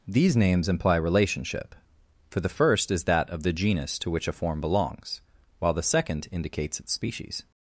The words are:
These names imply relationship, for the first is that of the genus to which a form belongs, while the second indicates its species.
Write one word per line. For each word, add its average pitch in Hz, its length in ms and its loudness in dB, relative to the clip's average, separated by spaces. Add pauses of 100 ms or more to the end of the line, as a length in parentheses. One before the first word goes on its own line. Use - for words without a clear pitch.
These 139 280 4
names 92 320 6
imply 90 280 2
relationship, 85 800 0 (540)
for - 100 -4
the 90 100 -4
first 139 420 2
is 87 120 0
that 82 260 2
of 82 140 -8
the 87 100 0
genus 85 460 -2
to - 100 -6
which 82 180 -2
a 80 60 -4
form 80 280 -4
belongs, 82 600 -2 (380)
while 85 140 2
the 82 100 -2
second 87 480 -2
indicates 78 480 -6
its - 140 -10
species. - 520 -8 (200)